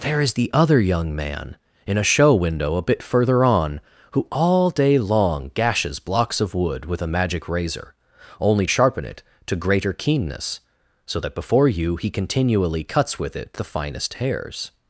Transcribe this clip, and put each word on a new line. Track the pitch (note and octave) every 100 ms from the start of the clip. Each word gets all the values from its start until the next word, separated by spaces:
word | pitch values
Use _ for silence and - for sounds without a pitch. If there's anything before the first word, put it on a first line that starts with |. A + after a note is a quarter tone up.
There | C#3+ D3+
is | C#3+
the | - A#2+
other | C3+ D#3+ C#3+
young | F#2+ E2+ D#2+
man | D2+ D2 D2 - - _ _
in | -
a | G2+
show | G#2 - D3
window | A2 E2+ D#2 D2
a | F2
bit | E2+ -
further | - B2 B2 B2+
on | B2+ G#2 D#2 D2 _ _ _
who | - -
all | C3+ E3+ F#3 F3+
day | D#3 C#3 C#3+
long | G2 G#2+ F#2+ D2 C#2
gashes | - A#2 G#2+ - C#2+
blocks | - G2 A#2 -
of | G2+
wood | F#2 F2 C2+
with | D2+ F2
a | E2
magic | E2+ F#2 F2 -
razor, | F2 E2+ - - _ _ _ - -
only | G2+ G#2 F#2
sharpen | - C3 G#2
it | B1 - _ _ -
to | F2+
greater | F2 G2 G2
keenness, | F2+ - D3+ E2 - - - _ _ _ _
so | - -
that | D2+
before | - - A#2 C#3
you | E2+ E2 E2+
he | G#2
continually | G2 F#2 C3+ C3 G#2+ F2+ D#2+
cuts | - D3+ C#3 -
with | C#2+
it | - A#1
the | -
finest | - - D2 C#2+ -
hairs. | - C3 D2+ - - - _